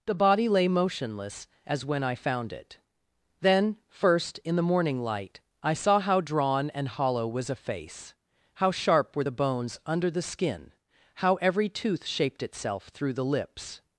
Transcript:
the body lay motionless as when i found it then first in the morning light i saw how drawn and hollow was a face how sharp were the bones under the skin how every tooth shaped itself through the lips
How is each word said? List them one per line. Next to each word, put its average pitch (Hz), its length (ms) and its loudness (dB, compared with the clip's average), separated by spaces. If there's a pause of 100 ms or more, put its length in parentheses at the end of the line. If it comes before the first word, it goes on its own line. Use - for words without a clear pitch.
the 208 100 -2
body 202 340 4
lay 190 180 6
motionless 131 800 -2 (200)
as 139 180 -2
when 143 180 -2
i 127 120 -2
found 120 380 -4
it - 260 -16 (640)
then 196 380 4 (100)
first - 540 2
in 170 120 -2
the 175 60 2
morning 170 400 0
light 104 400 -6 (220)
i 156 100 0
saw 202 260 2
how 190 220 2
drawn 147 500 0
and 139 160 -4
hollow 127 400 0
was 120 220 -4
a 135 60 -2
face - 580 -10 (420)
how 190 160 2
sharp 165 440 2
were 143 80 -2
the 139 100 0
bones 123 560 -2
under 170 240 0
the 165 120 -4
skin 104 500 -6 (420)
how 185 220 2
every 190 320 0
tooth - 360 -2
shaped - 380 -2
itself 104 460 -6
through 139 240 -4
the 127 120 -2
lips - 560 -4 (180)